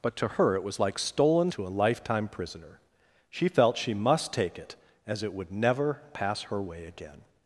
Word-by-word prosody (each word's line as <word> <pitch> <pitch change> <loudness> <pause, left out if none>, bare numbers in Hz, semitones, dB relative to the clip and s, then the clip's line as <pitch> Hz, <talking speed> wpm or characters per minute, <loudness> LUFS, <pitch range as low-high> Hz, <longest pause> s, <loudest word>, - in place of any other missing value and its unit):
But - - -2
to - - -1
her - - +3
it 95 - -2
was 100 -1 -6
like 100 -2 0
stolen 165 +5 +3
to 100 - -6
a 95 +1 -8
lifetime 110 0 +1
prisoner. 90 -5 -11 0.5
She 175 - 0
felt 120 -9 +5
she 120 -1 -2
must 130 +10 +2
take - - -2
it, - - -14 0.3
as 105 0 -5
it 105 - -5
would 95 -1 -9
never 140 +7 +1
pass 105 -6 -3
her 100 -1 -5
way 85 -3 -11
again. 85 - -17
105 Hz, 200 wpm, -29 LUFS, 95-135 Hz, 0.5 s, felt